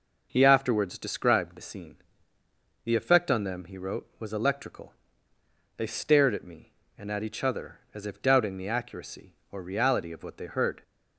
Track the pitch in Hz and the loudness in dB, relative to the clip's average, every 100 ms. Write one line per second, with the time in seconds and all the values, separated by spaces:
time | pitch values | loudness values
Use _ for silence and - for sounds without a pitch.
0 | _ _ _ 127 135 135 - 107 98 - | _ _ _ 4 6 6 4 0 0 -4
1 | 104 - 123 110 87 90 - 98 80 71 | -10 0 2 2 0 -12 -14 -12 -14 -18
2 | _ _ _ _ _ _ _ _ - 113 | _ _ _ _ _ _ _ _ -2 -2
3 | - 175 170 117 98 90 87 95 92 110 | 4 4 4 0 0 -6 -10 -8 -6 -6
4 | - _ 110 104 123 139 - - - _ | -8 _ -8 0 0 -2 -10 -14 -18 _
5 | _ _ _ _ _ _ _ - 113 - | _ _ _ _ _ _ _ -8 -6 -6
6 | - 147 139 101 90 80 - _ _ - | 4 4 6 0 -8 -18 -20 _ _ -12
7 | 104 104 107 - 135 101 78 - _ 107 | -6 -4 -4 -2 -2 -2 -10 -16 _ -10
8 | 101 - 131 135 107 95 92 120 - 107 | -10 -2 4 4 2 -4 -4 -4 -4 -12
9 | - 85 85 _ _ 101 90 98 131 120 | -12 -16 -18 _ _ -12 -6 0 2 0
10 | 82 82 87 - 87 131 117 76 _ _ | -2 -10 -12 -10 -8 -2 -2 -4 _ _
11 | _ | _